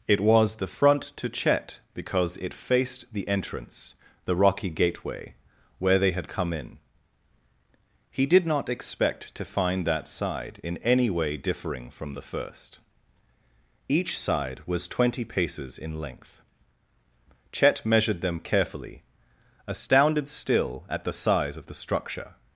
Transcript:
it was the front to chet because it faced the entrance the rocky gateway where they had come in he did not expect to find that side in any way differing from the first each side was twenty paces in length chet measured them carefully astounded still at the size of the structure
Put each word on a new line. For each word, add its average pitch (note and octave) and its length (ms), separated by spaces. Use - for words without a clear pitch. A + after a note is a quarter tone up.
it G#2 120
was A2 360
the F#2+ 120
front - 500
to B2 120
chet - 500
because F2+ 440
it F2+ 160
faced - 580
the G#2 160
entrance - 680
the F2+ 100
rocky F#2+ 340
gateway D#2 640
where F#2 200
they F#2+ 120
had F2 160
come F2 260
in A#1+ 240
he C3+ 160
did E3+ 200
not D3+ 220
expect - 680
to F#2+ 100
find F#2 400
that D#2+ 220
side C#2+ 560
in E2+ 140
any B2 320
way D#2+ 280
differing C#2 520
from D2 240
the C#2 80
first - 580
each F3 320
side C#2+ 460
was F2 220
twenty B2 360
paces D#2 540
in D#2 220
length C#2 420
chet - 340
measured A2 360
them F2 180
carefully C2+ 640
astounded C#3 600
still D2+ 640
at E2+ 140
the F2 100
size D#2 440
of D#2 100
the - 80
structure - 580